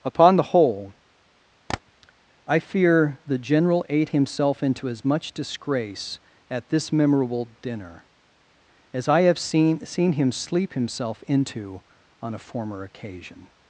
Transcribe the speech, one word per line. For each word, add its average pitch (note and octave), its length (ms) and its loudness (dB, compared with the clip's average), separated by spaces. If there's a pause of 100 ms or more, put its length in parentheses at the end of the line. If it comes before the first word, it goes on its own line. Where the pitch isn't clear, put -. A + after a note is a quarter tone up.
Upon E3+ 320 6
the F3 140 2
whole, G2+ 460 2 (1500)
I D3+ 100 2
fear E3 720 2
the C3+ 100 -2
general D#3 500 2
ate D3+ 200 0
himself C#3+ 560 0
into C3+ 240 -2
as A#2 160 -8
much C#3+ 280 -2
disgrace, B2 880 -8 (280)
at B2+ 220 -8
this D#3 220 -2
memorable C3+ 560 0 (120)
dinner, G#2 460 -12 (880)
as B2+ 140 -4
I D#3 140 4
have F3 160 4
seen D#3+ 460 2
seen F3 280 0
him C3+ 180 2
sleep F3+ 440 -4
himself A#2 520 -6
into A2+ 560 -2 (400)
on A#2 120 -8
a G#2+ 40 -10
former G#2 460 -8
occasion. F#2+ 640 -16 (220)